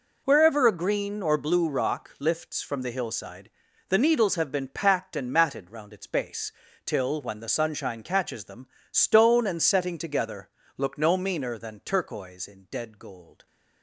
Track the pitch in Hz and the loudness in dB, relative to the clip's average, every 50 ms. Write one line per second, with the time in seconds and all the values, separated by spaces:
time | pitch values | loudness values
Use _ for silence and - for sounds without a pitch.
0 | _ _ _ _ _ 262 277 302 311 320 262 294 269 226 190 160 170 196 208 208 | _ _ _ _ _ 4 6 6 6 6 4 4 4 4 2 2 -2 -2 -2 -2
1 | 202 202 208 208 196 160 151 143 127 151 175 180 170 160 139 131 113 107 117 135 | -2 -4 -6 -2 2 2 2 2 2 0 2 2 2 0 0 0 0 0 -2 -2
2 | _ - - _ 139 156 165 156 - _ - - - - 143 131 127 127 117 131 | _ -20 -14 _ 0 0 0 0 -6 _ -8 -8 -6 -4 -6 -4 -4 -4 -4 -4
3 | 120 113 - - 110 90 87 95 101 - _ _ _ _ _ _ _ _ 180 196 | -4 -4 -6 -8 -8 -10 -14 -14 -18 -20 _ _ _ _ _ _ _ _ 0 2
4 | 254 330 320 240 226 190 - 170 160 139 131 139 135 131 _ - - 202 190 180 | 4 2 4 4 2 2 2 -2 -2 -2 -2 -4 -4 -6 _ 0 2 2 2 2
5 | - _ - 151 131 123 135 165 165 151 - 110 90 87 104 113 104 104 107 - | -2 _ -8 -6 -6 0 2 2 2 2 0 -12 -14 -12 -14 -14 -14 -14 -16 -18
6 | - - - 147 110 82 - - - - _ _ _ _ _ _ _ - 156 135 | -12 -2 -2 -2 -2 -2 -8 -10 -10 -10 _ _ _ _ _ _ _ -2 -2 0
7 | 127 131 151 156 127 120 107 107 113 110 - 156 156 156 156 - 147 127 117 113 | 0 0 -2 -4 -4 -6 -8 -6 -4 -4 0 0 0 0 -2 -4 -4 -4 -6 -6
8 | 104 - 180 196 180 - 135 110 98 - 98 113 135 _ _ _ _ _ - - | -6 -2 -2 -2 -2 -2 -10 -12 -12 -14 -16 -16 -16 _ _ _ _ _ 0 0
9 | - - - 220 226 233 240 240 233 208 170 165 - - - 185 170 180 175 151 | 2 6 8 8 8 8 6 4 2 0 0 2 2 4 4 2 0 -2 -6 -6
10 | - 151 143 135 117 110 107 98 98 _ _ _ _ _ _ - 135 135 - 143 | -6 -2 -2 -2 -2 -2 -6 -12 -12 _ _ _ _ _ _ -2 -2 -2 0 0
11 | 151 160 180 185 185 196 185 160 131 123 117 107 113 110 107 104 _ - 196 190 | 2 2 2 2 0 -2 -4 -4 -4 -4 -6 -6 -8 -12 -12 -12 _ -2 -2 -2
12 | - - 123 104 92 90 92 90 - - 101 98 95 _ - 127 117 113 107 98 | -2 -4 -10 -10 -10 -12 -12 -12 -12 -12 -12 -20 -16 _ -8 -8 -8 -8 -12 _
13 | 117 107 95 90 85 80 78 _ - _ _ _ _ _ _ _ | -16 -16 -16 -16 -18 -20 -20 _ -20 _ _ _ _ _ _ _